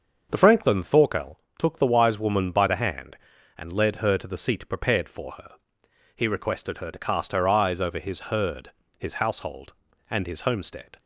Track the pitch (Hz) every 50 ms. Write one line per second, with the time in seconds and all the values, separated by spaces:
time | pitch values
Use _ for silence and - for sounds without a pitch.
0 | _ _ _ _ _ _ - - - 208 233 220 - 131 104 95 85 - - 151
1 | 151 - - 82 71 67 78 _ _ _ _ - - 165 156 - 143 123 120 117
2 | 117 117 110 101 107 107 101 98 95 92 85 101 98 95 92 92 117 101 76 67
3 | 65 67 - - _ _ _ _ _ _ _ - 82 85 87 101 107 110 104 -
4 | 110 104 98 95 - 95 95 - - - 123 - - _ 98 - - 127 120 92
5 | 85 - - 85 73 67 - - - - - _ _ _ _ _ _ _ _ _
6 | _ _ _ - 120 110 104 - - 107 92 - - - 85 - 92 82 - -
7 | - - 101 85 - - - 95 90 95 101 107 101 92 90 87 92 87 82 85
8 | - 98 92 - - - 117 107 101 87 73 65 64 - _ _ _ _ _ _
9 | - 82 - - 110 113 - - - 82 67 67 67 - _ _ _ _ _ _
10 | _ _ 107 107 92 90 82 - - - 123 104 87 - - 71 - _ - _
11 | _